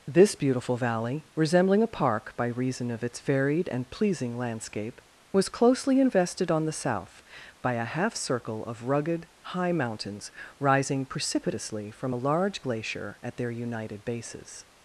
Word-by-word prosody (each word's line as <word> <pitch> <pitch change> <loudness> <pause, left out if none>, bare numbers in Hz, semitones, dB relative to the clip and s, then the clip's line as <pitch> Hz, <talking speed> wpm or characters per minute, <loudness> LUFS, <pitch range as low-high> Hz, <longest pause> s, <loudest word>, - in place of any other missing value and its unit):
This 185 +8 +8
beautiful 125 -3 0
valley, 120 +4 -2
resembling 180 +6 +6
a - - +3
park 125 - -1
by 120 - 0
reason 125 +1 -2
of 115 -1 -6
its 120 0 -5
varied 145 +5 +2
and 125 +1 -4
pleasing 165 - -1
landscape, 115 -2 -6 0.3
was 195 -1 +4
closely 260 +2 +5
invested 190 -7 +3
on 155 -1 +3
the 155 - -1
south - - -4 0.4
by 125 - +1
a 115 -1 -2
half 180 - -1
circle 115 -5 -3
of 115 +1 -9
rugged, 165 +5 0
high 180 0 -2
mountains 110 - -3 0.3
rising 135 0 +3
precipitously 110 - -3
from 125 +3 -5
a - - -2
large 160 +10 +1
glacier 110 -4 -5
at 120 - -9
their 120 -1 -2
united 115 -3 -7
bases. 115 -2 -9
130 Hz, 155 wpm, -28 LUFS, 115-170 Hz, 0.4 s, This